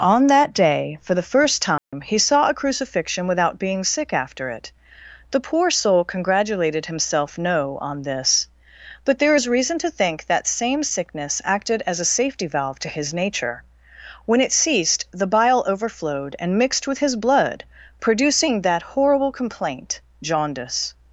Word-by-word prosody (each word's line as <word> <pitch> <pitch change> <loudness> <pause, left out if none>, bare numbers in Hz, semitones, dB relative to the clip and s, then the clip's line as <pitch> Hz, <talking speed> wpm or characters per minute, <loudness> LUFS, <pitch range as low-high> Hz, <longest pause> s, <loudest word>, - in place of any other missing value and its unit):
On 220 +9 +5
that 280 +1 +5
day 155 -4 +2
for 185 - -1
the 180 0 -3
first 285 +3 +4
time 145 -5 -2
he 215 +9 -2
saw 290 +7 +5
a 295 - 0
crucifixion 250 - -3
without 180 -2 0
being 190 0 -3
sick 305 +10 -1
after - - -3
it. - - -11 0.6
The 270 - +1
poor 325 +7 0
soul 190 - +3
congratulated 185 -4 -1
himself 155 -2 -2
no 160 -6 -2
on 145 0 -8
this; 130 - +2 0.6
but 275 -2 +2
there 295 +1 +5
is 275 -5 +3
reason 255 +7 +1
to 345 +1 -3
think 175 - -2
that - - 0
same 270 +5 0
sickness 155 - -3
acted 205 +4 -1
as 180 -1 -2
a 175 - +3
safety 245 -6 -1
valve 140 -3 -4
to - - -6
his 150 0 -5
nature; 170 - -4 0.6
when 230 +2 +3
it 260 - +2
ceased 240 - +3
the 195 +3 -3
bile 235 +5 +4
overflowed 160 -9 -4
and 180 +3 -2
mixed 255 +4 +1
with 275 -1 -3
his 280 -4 0
blood, 255 +6 +1 0.3
producing 260 +1 +3
that 175 -2 0
horrible 275 0 +1
complaint 215 - -6 0.2
jaundice. 145 - -3
195 Hz, 160 wpm, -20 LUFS, 160-265 Hz, 0.6 s, On